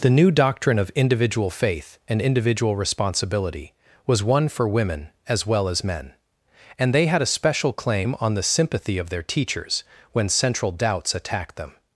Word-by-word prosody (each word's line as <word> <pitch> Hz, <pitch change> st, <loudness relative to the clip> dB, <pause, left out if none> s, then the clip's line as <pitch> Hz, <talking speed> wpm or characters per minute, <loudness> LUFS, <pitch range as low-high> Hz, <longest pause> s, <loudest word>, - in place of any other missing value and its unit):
The 130 Hz, 0 st, +6 dB
new 185 Hz, +3 st, +8 dB
doctrine 135 Hz, -, +3 dB
of 100 Hz, -2 st, -1 dB
individual 120 Hz, -7 st, +2 dB
faith -, -, -3 dB
and 110 Hz, -1 st, -1 dB
individual 120 Hz, -5 st, +1 dB
responsibility 100 Hz, -1 st, -2 dB, 0.3 s
was 120 Hz, -6 st, +3 dB
one 140 Hz, +7 st, +3 dB
for 120 Hz, -4 st, -1 dB
women 95 Hz, -9 st, -2 dB, 0.2 s
as -, -, 0 dB
well 105 Hz, -3 st, +1 dB
as 90 Hz, 0 st, -1 dB
men, 80 Hz, -10 st, -7 dB, 0.6 s
and 130 Hz, -1 st, +2 dB
they 150 Hz, +5 st, +5 dB
had 170 Hz, +1 st, +2 dB
a -, -, 0 dB
special 155 Hz, -2 st, +2 dB
claim 120 Hz, +1 st, -2 dB
on 110 Hz, -1 st, 0 dB
the 100 Hz, -, -2 dB
sympathy 130 Hz, -, +1 dB
of 90 Hz, -1 st, -6 dB
their 90 Hz, -2 st, -4 dB
teachers 80 Hz, -, -2 dB, 0.3 s
when 115 Hz, -4 st, 0 dB
central 115 Hz, +3 st, +2 dB
doubts 85 Hz, -, -1 dB
attacked -, -, -6 dB
them. -, -, -12 dB
115 Hz, 170 wpm, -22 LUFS, 95-130 Hz, 0.6 s, new